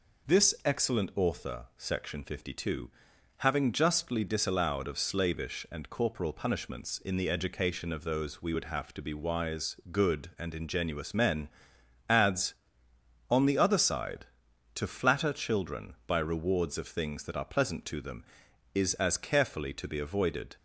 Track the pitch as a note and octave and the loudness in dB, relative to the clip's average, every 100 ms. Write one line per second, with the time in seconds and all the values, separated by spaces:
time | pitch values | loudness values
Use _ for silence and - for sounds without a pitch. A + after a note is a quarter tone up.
0 | _ _ - F#3 - - D3 C#3 - A#2+ | _ _ 4 6 6 4 -2 0 2 2
1 | G2 - F2+ D#2 C#2 A#1 A1+ _ - E2+ | 2 2 2 2 -6 -8 -12 _ -2 -2
2 | - D2+ C#2 D2 C2+ C2 G#2+ C#2 B1 _ | -2 -8 -6 -8 -6 -6 -2 -2 -4 _
3 | - _ _ _ C3+ C#3 C3+ A2 E3 - | -20 _ _ _ 2 4 2 4 4 4
4 | - A#2 G2 G#2+ - F#2 E2 C#2 C#2 C#2 | 0 -2 0 0 2 2 2 0 -4 -4
5 | - F#2+ F#2 D#2 C2 - - E2 D2 - | -2 2 2 2 -4 -8 -8 -10 -10 -2
6 | A#2 - D#2+ - B2 G2 - B1 - - | -2 0 -4 -2 -2 -2 -4 -8 -8 -6
7 | - F#2 F2 E2+ F2 - F#2 E2 F2 D#2+ | -2 0 2 0 -2 0 -2 0 -4 -4
8 | E2 D#2 D2+ - E2+ D#2+ - D#2 - - | -2 -2 -2 -4 -2 -2 -2 -6 -6 -8
9 | D2+ D2+ D#2+ E2+ E2 D#2+ - - - G2 | -6 -4 -2 0 -2 -2 -6 -8 -4 2
10 | F#2+ D#2 - - E2+ D#2+ D#2+ F2+ E2 D2 | 4 2 -4 -8 -6 -6 -2 -2 -2 -4
11 | - G2+ A#2 D2+ D2 - - - _ _ | -4 0 2 0 -6 -14 -20 -20 _ _
12 | - A2+ G2+ F#2 - - _ _ _ _ | 0 4 4 2 -4 -6 _ _ _ _
13 | _ _ _ B2 C#3 C#3 F#3 G3+ - C#2 | _ _ _ 4 4 4 4 4 2 0
14 | G1+ G1+ - _ _ _ _ - G2+ - | -4 -8 -14 _ _ _ _ -6 -6 2
15 | B2+ C#3 D#3 C3+ - G#2+ E2+ B1 G1+ - | 2 4 0 -2 0 0 0 -6 -10 -16
16 | - E2+ D#2+ E2 E2+ F#2 E2 E2 D#2 - | 0 0 2 0 2 2 2 -2 -6 -4
17 | D#2 D2+ - D2+ C#2 - B2+ E2 - D2+ | -4 -4 -6 -6 -2 0 0 -2 -6 -6
18 | C2+ A#1 - - - _ _ G2 F#2 - | -6 -10 -14 -20 -20 _ _ 0 0 2
19 | F#2+ E2 - D3 C3 - C#2 - - D2 | 0 0 2 2 2 -2 -6 -6 -6 -4
20 | D2 G2+ F2+ C#2+ G#1+ - | -2 2 2 0 -10 -14